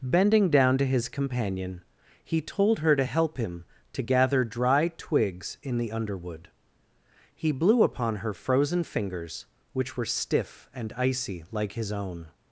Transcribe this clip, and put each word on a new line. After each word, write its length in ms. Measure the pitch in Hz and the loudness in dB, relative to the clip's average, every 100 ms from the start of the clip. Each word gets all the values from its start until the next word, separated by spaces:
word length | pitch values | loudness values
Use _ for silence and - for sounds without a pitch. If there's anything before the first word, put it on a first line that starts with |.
Bending 460 | 127 170 202 214 190 | 2 2 4 4 4
down 300 | 143 127 131 | 6 4 4
to 60 | |
his 220 | 135 131 117 | 2 0 -2
companion 760 | - 139 123 104 95 92 90 _ _ _ _ | -4 -2 -2 -2 -2 -4 -8 _ _ _ _
he 180 | - 165 | -4 -4
told 380 | - - 202 214 | -2 0 0 2
her 160 | 156 | 4
to 80 | 139 | 4
help 340 | 123 139 165 - | 2 0 0 -2
him 300 | 104 87 - _ _ | -4 -4 -12 _ _
to 100 | - | -8
gather 440 | 117 127 131 135 | 2 4 4 4
dry 460 | 117 117 123 139 165 - | 0 0 2 2 0 -4
twigs 600 | - 147 104 90 - - | 0 2 2 -2 -14 -10
in 140 | 139 120 | -4 -2
the 140 | 117 | -2
underwood; 580 | 113 107 95 87 78 - _ _ _ _ _ _ _ _ | -2 -4 -4 -6 -10 -14 _ _ _ _ _ _ _ _
he 160 | _ 160 | _ -4
blew 320 | 135 170 240 | 2 2 4
upon 360 | 180 - 117 104 | 2 2 -2 -2
her 140 | 107 | -4
frozen 520 | 101 - 131 143 175 | -6 0 0 2 -2
fingers 640 | 165 120 101 90 82 - - _ _ | -2 -4 -4 -6 -8 -12 -18 _ _
which 260 | 131 127 - | -6 -4 -4
were 80 | 117 | -6
stiff 640 | - - 143 104 - - | -6 -2 -2 -2 -12 -16
and 220 | 127 113 - | -8 -8 -2
icy 500 | 131 127 - 90 80 | -2 -2 -6 -8 -6
like 220 | 110 104 | -4 -4
his 200 | 117 104 | -4 -4
own. 360 | 104 95 85 82 _ _ | -4 -4 -8 -12 _ _